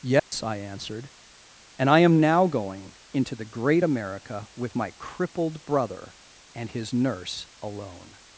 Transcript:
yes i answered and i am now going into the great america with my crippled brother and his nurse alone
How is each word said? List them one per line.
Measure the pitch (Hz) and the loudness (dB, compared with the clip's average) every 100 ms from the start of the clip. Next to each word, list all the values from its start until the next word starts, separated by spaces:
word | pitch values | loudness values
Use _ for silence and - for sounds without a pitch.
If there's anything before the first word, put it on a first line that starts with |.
yes | 127 135 - - | 4 2 2 -8
i | 113 104 | -6 -8
answered | 101 98 - 110 139 - - - - - - - | -10 -12 -10 -10 -12 -20 -20 -20 -20 -20 -20 0
and | 131 | 6
i | 156 | 8
am | 170 165 | 8 8
now | 156 170 185 | 6 4 2
going | 139 98 98 98 - - | 0 -4 -8 -14 -20 -6
into | 139 123 | -2 -2
the | 117 | -4
great | 110 117 127 165 | -10 -2 2 2
america | 175 127 101 98 - 104 107 | 2 0 -4 -10 -10 -12 -10
with | - 123 | -8 -6
my | 120 101 | -4 -6
crippled | - - - 180 - 165 160 | -8 -16 -6 -4 -2 -4 -4
brother | - 143 113 90 - - - - - | -2 0 0 -6 -16 -20 -20 -20 -18
and | 117 117 | -10 -8
his | 120 110 | -6 -2
nurse | 120 131 92 90 - - - | 0 0 -2 -8 -12 -14 -12
alone | 107 101 98 87 85 - - | -10 -10 -12 -16 -20 -20 -20